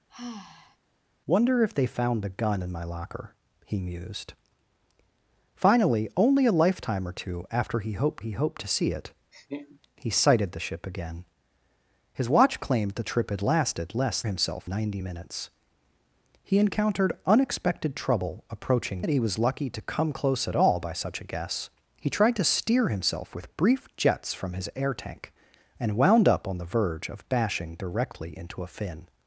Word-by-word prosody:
Wonder 240 +1 +4
if 215 - +1
they 135 -3 +2
found 120 -2 -1
the 100 - -4
gun 105 0 -1
in 90 0 -6
my 85 -1 -7
locker? 85 0 -9 0.3
he 105 - -4
mused. 90 -1 -8 1.2
Finally, 185 - +4
only 265 +7 +5
a 235 - +5
lifetime 160 - +1
or - - -8
two 90 -1 -7
after 115 0 -1
he 110 0 -5
hoped 140 +7 -2
he 110 -1 -7
hoped 145 +9 -2
to 100 - -8
see - - +2
it, - - -8 0.8
he 115 - -6
sighted 105 -2 +5
the 80 - -9
ship 85 +1 -6
again. 85 -2 -8 0.9
His 130 - -3
watch 255 - +6
claimed 110 -7 0
the 115 +3 -5
trip 120 0 -1
had 100 -1 -4
lasted 120 - 0
less 130 -2 0
himself 95 -4 -2
ninety 100 0 -3
minutes. 90 -2 -8 0.9
He 195 - +3
encountered 205 -1 +2
unexpected 180 - +2
trouble 105 -9 -2
approaching 115 -4 -1
that - - -2
he 145 -3 +3
was 110 -5 0
lucky 130 +4 0
to 110 - -8
come 160 +6 -1
close 135 -2 0
at - - -3
all - - +5
by - - -6
such - - -5
a - - -13
guess, - - -5 0.3
he - - -1
tried 215 - +4
to 195 - +1
steer 235 +8 +4
himself 100 -4 -2
with - - -11
brief 245 +11 +3
jets - - +1
from 95 -2 -7
his 95 0 -5
air 135 0 -1
tank, - - -11 0.5
and 110 -3 -2
wound 210 - +7
up - - +3
on 95 -1 -4
the 90 - -7
verge 85 -4 -1
of - - -13
bashing 105 -9 -1
directly 85 -3 -5
into 85 +2 -9
a - - -8
fin. 90 -4 -9
115 Hz, 170 wpm, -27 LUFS, 95-155 Hz, 1.2 s, wound